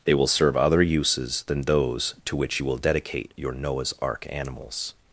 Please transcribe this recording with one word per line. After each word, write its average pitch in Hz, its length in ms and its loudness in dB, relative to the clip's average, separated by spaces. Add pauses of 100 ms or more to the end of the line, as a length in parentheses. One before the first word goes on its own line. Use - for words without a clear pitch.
They 78 100 6
will 69 120 4
serve 69 300 4
other 80 240 6
uses 76 640 0
than 71 180 -2
those 65 520 0 (100)
to - 100 -4
which 69 240 -2
you 69 80 -4
will 65 120 -2
dedicate 76 580 -2
your 67 180 -6
Noah's 65 480 -4
Ark 65 280 -4
animals. 67 640 -10 (200)